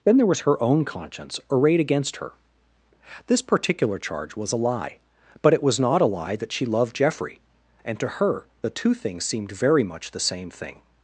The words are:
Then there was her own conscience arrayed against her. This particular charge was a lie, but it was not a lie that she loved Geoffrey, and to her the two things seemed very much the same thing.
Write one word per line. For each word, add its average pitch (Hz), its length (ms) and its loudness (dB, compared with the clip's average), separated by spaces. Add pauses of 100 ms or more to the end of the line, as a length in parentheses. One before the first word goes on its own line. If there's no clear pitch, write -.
Then 220 140 6
there 262 80 6
was 175 160 2
her 143 200 2
own 139 240 4
conscience - 540 -12 (100)
arrayed 151 300 4
against 143 380 -2
her. - 160 -12 (920)
This 247 160 2
particular 135 560 0
charge 78 380 -8
was 107 160 -6
a 120 60 -2
lie, 117 420 -4 (420)
but - 120 8
it - 100 0
was 127 160 2
not 135 220 4
a 151 40 4
lie 92 300 -2
that 107 160 -8
she - 140 -4
loved 113 300 0
Geoffrey, - 440 -2 (440)
and 113 160 -8
to 127 80 -4
her - 380 -2 (160)
the 117 80 -2
two 240 240 0
things 90 320 -6
seemed 104 260 -6
very 127 320 2
much 82 280 -8
the 95 80 -8
same 90 300 -6
thing. - 320 -14 (220)